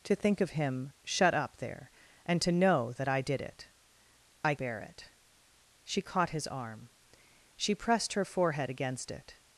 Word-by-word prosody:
To 205 - +3
think 205 +1 +2
of 185 -7 +2
him 135 -2 -3
shut - - +5
up - - -1
there - - -10 0.3
and 170 -1 +2
to 175 - +4
know 175 -9 +4
that 135 +2 -3
I 135 0 +3
did 130 0 -2
it - - -12 0.7
I 155 -1 +4
bear 120 -5 -5
it!" - - -16 0.7
She 200 - -1
caught 180 -2 +1
his 155 -3 -3
arm. 120 -2 -9 0.7
She 210 - +2
pressed 230 +2 +2
her 195 - +2
forehead 165 -8 0
against 130 -1 -4
it. - - -13
150 Hz, 170 wpm, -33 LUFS, 130-185 Hz, 0.7 s, shut